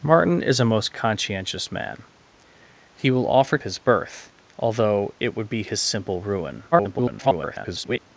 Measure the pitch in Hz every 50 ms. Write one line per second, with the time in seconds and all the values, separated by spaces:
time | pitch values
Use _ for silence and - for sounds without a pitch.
0 | - 147 160 165 170 175 175 175 - - 131 123 123 113 113 110 - - - -
1 | - 113 107 - - - 101 95 95 - - 92 - - - - - - - -
2 | 107 _ _ _ _ _ _ _ _ _ _ _ - - - - - _ _ -
3 | - 135 127 127 117 - - 131 139 - - 143 - 101 90 - _ 131 117 95
4 | - - - - - - _ - _ _ - - - 117 110 120 110 107 104 101
5 | 101 - - _ - 117 95 110 107 104 123 113 101 - 110 - - - - 107
6 | 98 104 95 87 90 101 101 95 82 69 60 57 - - - - 104 101 - 120
7 | 123 - - - - 135 127 80 69 71 - - - - 87 - - - 120 -
8 | _ _ _